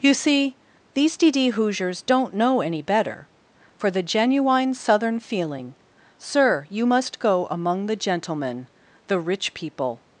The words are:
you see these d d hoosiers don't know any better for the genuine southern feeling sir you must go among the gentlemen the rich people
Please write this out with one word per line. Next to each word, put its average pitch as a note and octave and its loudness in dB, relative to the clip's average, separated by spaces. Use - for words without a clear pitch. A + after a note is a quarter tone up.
you C#4 4
see C#4 0
these D4 2
d E4 4
d C4 2
hoosiers G3 -2
don't B3+ 0
know A#3 2
any D#3 -4
better D3+ -2
for G3+ 0
the F#3 -2
genuine C4 2
southern A3+ 0
feeling D3 -6
sir A3 2
you A3 -2
must B3 0
go F#3 0
among F3 -2
the G#3+ -2
gentlemen D3+ -4
the F#3+ 0
rich E3+ -4
people C3 -6